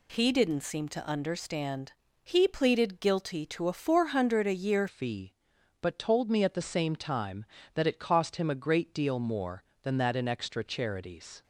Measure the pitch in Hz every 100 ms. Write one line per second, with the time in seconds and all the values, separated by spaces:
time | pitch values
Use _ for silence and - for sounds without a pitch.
0 | _ - 240 262 190 143 - 156 151 165
1 | - 147 147 170 - 160 139 135 135 _
2 | _ _ - 349 381 - 254 233 226 185
3 | 202 190 - 170 151 - 175 175 - 330
4 | 320 269 247 220 202 190 196 202 196 -
5 | 127 101 95 _ _ _ _ _ 175 -
6 | - 226 226 220 190 - - 185 160 160
7 | - 127 101 95 110 - - - 160 -
8 | - 170 156 - 160 135 147 165 - -
9 | 143 127 120 107 90 90 _ _ 135 131
10 | 123 123 123 120 - 120 107 - 113 98
11 | 92 82 - -